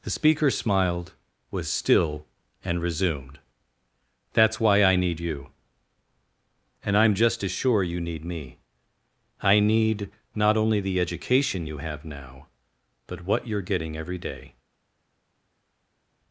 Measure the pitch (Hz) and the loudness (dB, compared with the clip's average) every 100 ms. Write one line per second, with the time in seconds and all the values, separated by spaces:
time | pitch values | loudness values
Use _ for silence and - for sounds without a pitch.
0 | - - 156 156 147 - 113 98 92 87 | -6 0 0 2 0 0 0 2 2 -2
1 | 85 _ _ _ _ 95 80 - - 113 | -8 _ _ _ _ -6 -4 -6 2 4
2 | 80 76 - _ _ _ 90 87 87 80 | 4 -4 -12 _ _ _ -4 -2 -2 0
3 | 95 73 65 69 _ _ _ _ _ _ | -2 -2 -8 -20 _ _ _ _ _ _
4 | _ _ _ - 110 - 110 101 98 92 | _ _ _ 2 2 2 2 4 4 4
5 | 90 82 85 71 69 _ _ _ _ _ | 0 -2 -4 -6 -10 _ _ _ _ _
6 | _ _ _ _ _ _ _ _ 107 101 | _ _ _ _ _ _ _ _ 0 4
7 | 110 98 113 - 95 - 131 110 90 87 | 4 4 2 2 -6 -2 0 2 0 -2
8 | 85 82 82 85 67 67 _ _ _ _ | -4 -4 -6 -6 -8 -14 _ _ _ _
9 | _ _ _ _ 98 104 104 110 110 104 | _ _ _ _ 2 4 4 4 2 0
10 | 98 _ _ 107 107 110 110 107 95 92 | -6 _ _ 0 2 4 2 2 2 0
11 | 87 87 - 131 139 92 78 73 76 73 | 0 -4 0 0 0 -4 -6 -6 -6 -6
12 | 76 71 65 67 - _ _ _ _ _ | -8 -10 -12 -16 -20 _ _ _ _ _
13 | - 90 85 113 120 104 92 92 80 78 | -10 -8 -2 -2 -2 -6 -2 -2 -2 -6
14 | 80 90 87 65 67 _ _ _ _ _ | -6 -6 -6 -10 -14 _ _ _ _ _
15 | _ _ _ _ _ _ _ _ _ _ | _ _ _ _ _ _ _ _ _ _
16 | _ _ _ | _ _ _